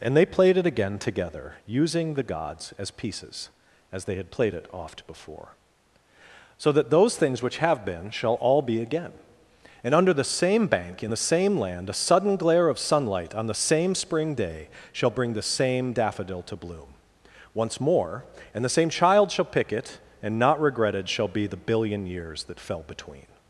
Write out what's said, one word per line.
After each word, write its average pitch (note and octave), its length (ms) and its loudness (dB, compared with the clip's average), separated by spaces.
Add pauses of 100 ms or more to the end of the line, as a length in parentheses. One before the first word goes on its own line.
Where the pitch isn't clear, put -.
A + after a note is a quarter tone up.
And B2+ 160 2
they F3 80 8
played F#3 320 6
it F#3 80 2
again G#2 320 0
together, D#2+ 580 -6 (120)
using D#3+ 480 0
the C#3 80 -2
gods D#2+ 560 -8
as G2+ 100 -8
pieces, - 600 -10 (420)
as F#2 140 -10
they G2 100 -4
had F#2 160 -10
played G#2+ 240 0
it E2+ 180 -12
oft E2+ 340 -12
before. - 500 -18 (1000)
So D3+ 140 4
that C#3 180 4
those F#3+ 280 6
things C3 240 0
which B2 160 -4
have D3+ 260 2
been F2+ 260 -6
shall A#2 260 0
all C3 260 4
be A2+ 200 -2
again, D3 300 -4 (720)
and B2 120 2
under F#3 180 6
the C#3 120 2
same G3+ 420 2
bank F2+ 360 -4
in A2 100 -4
the A2+ 60 -2
same F#3 420 0
land F#2 320 -4
a G2+ 40 -6
sudden F#3+ 420 4
glare E3+ 320 4
of C3 100 0
sunlight G2+ 560 0
on A2 120 -4
the G#2+ 80 -2
same E3 400 0
spring D#3 400 -2
day E2 340 -6 (240)
shall - 180 0
bring A#2+ 240 -2
the G#2 80 -4
same B2+ 500 0
daffodil G2 520 -2
to - 120 -12
bloom E2 380 -14 (600)
once A2+ 240 -2
more B2+ 460 0 (300)
and A2 100 -2
the B2+ 60 0
same E3 180 4
child F#3 440 4
shall - 140 0
pick - 260 -2
it, - 260 -6 (240)
and G#2+ 160 -2
not C#3+ 220 4
regretted G#2+ 480 0
shall G#2+ 200 0
be G#2 180 -2
the G2 120 -6
billion G#2 480 -2
years E2+ 380 -8
that - 160 -14
fell E2+ 240 -8
between. D2+ 420 -16 (240)